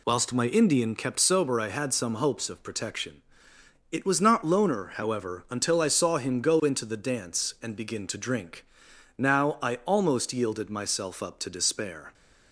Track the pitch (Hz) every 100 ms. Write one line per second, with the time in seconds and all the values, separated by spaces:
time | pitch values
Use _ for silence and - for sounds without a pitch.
0 | - 120 - 123 120 214 220 135 113 107
1 | 127 - - 185 147 117 107 123 147 -
2 | 120 110 143 120 - 90 - - 110 -
3 | 80 71 _ _ - - - _ _ 160
4 | 196 170 214 226 156 185 202 113 87 -
5 | 110 107 92 90 - 123 - 170 151 -
6 | 170 165 131 127 143 160 147 131 110 107
7 | 131 123 90 - - - 117 107 110 113
8 | 95 104 113 123 85 - _ _ - -
9 | - - 135 139 147 - 123 123 - 208
10 | 180 123 - 127 117 110 98 104 101 -
11 | 95 - 92 - 98 90 - - 104 80
12 | 73 _ _ _ _